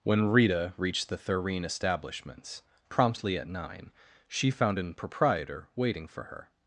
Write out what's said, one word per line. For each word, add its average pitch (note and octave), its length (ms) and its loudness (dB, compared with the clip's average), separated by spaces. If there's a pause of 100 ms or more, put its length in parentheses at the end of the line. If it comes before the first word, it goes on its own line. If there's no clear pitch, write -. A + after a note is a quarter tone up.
When G#2+ 260 4
Rita F#2 480 4
reached F#2 320 -2
the F2+ 80 -4
Thurene F#2 460 -2
establishments, - 1000 -6 (260)
promptly A2+ 480 2
at C2+ 100 -6
nine, F2 440 -10 (380)
she - 220 0
found G2+ 300 2
an F2 160 -4
proprietor D#2 800 -2
waiting A2+ 320 -2
for - 180 -12
her. - 260 -16 (160)